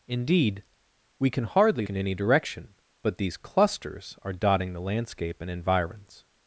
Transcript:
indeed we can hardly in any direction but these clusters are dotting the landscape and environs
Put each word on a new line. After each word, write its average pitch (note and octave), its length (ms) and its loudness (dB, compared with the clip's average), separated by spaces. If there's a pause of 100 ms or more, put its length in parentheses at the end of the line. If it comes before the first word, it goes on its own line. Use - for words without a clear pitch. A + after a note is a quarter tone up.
indeed B2 560 2 (560)
we C3+ 100 2
can B2+ 140 -2
hardly D3+ 460 2
in G2 80 -4
any G2 180 -2
direction G2+ 600 0 (280)
but G#2 160 0
these F#2 180 -2
clusters - 880 -2
are G2 100 -6
dotting F#2 420 0
the E2+ 60 -8
landscape F#2+ 600 -4
and F2+ 100 -8
environs F2+ 760 -2 (220)